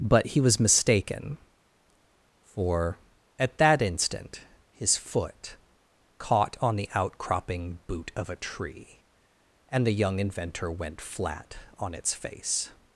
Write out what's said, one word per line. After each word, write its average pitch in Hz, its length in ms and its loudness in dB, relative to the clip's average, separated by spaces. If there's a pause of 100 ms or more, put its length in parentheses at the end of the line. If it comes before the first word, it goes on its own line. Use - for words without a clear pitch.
But 110 240 6
he - 140 2
was 127 180 6
mistaken, - 760 4 (1040)
for 85 540 0 (400)
at 131 220 -2
that 156 240 6
instant - 580 -4 (300)
his - 260 0
foot - 600 -6 (600)
caught - 420 2
on 117 160 0
the 101 200 -4
outcropping 90 880 -2
boot 82 300 -8
of 87 120 -4
a 90 80 -8
tree, - 680 -12 (680)
and 131 160 2
the 110 80 4
young 95 260 0
inventor 90 520 -4
went 82 280 -8
flat - 580 -8 (200)
on 95 160 -6
its - 220 -4
face. - 560 -6 (240)